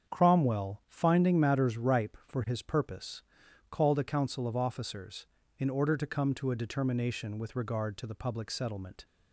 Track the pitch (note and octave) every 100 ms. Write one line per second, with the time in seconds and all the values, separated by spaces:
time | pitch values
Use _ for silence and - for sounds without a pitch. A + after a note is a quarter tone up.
0 | _ - F3 F3+ C3+ G#2+ G2 G#2 _ -
1 | E3 F3 F3+ F3 C#3+ C#3 C3 A2+ A#2+ B2
2 | G#2+ - _ C3 A2+ A#2+ - D#3 - F#2
3 | - - _ _ - - _ - D3+ C#3+
4 | C3+ D3 C3+ - A#2+ A#2+ B2+ - A2+ G#2
5 | F#2+ - - _ _ _ C3+ C3+ D3 D3+
6 | D3 - C#3 C3 C3 A#2+ A#2 - C3 A#2+
7 | A#2+ A2+ A2+ G#2+ A2+ B2+ A2+ A2+ G#2+ G#2
8 | A2 G#2+ B2+ A2+ G#2+ - A#2+ G#2 F#2 -
9 | - _ _